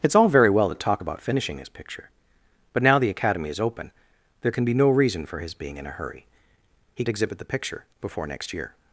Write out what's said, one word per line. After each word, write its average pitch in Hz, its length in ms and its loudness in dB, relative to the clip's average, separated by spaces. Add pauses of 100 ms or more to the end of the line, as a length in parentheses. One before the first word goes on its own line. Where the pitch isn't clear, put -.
It's 151 120 2
all 226 120 8
very 135 220 8
well 101 200 4
to 78 60 -6
talk 101 280 -2
about 78 200 -8
finishing 120 360 -4
his 67 120 -14
picture; - 400 -16 (640)
but 123 100 2
now 135 160 6
the 123 100 2
Academy 90 400 -2
is 73 100 -8
open 117 320 -4 (500)
there 120 100 0
can 123 120 -2
be 120 100 0
no 139 160 4
reason 123 360 2
for 82 140 -10
his 80 140 -10
being 71 240 -12
in 69 80 -12
a 71 60 -10
hurry. - 340 -12 (680)
He 120 160 -6
exhibit 101 300 -2
the 80 60 -12
picture - 400 -8 (160)
before 85 260 -6
next - 260 -10
year." 80 220 -8 (180)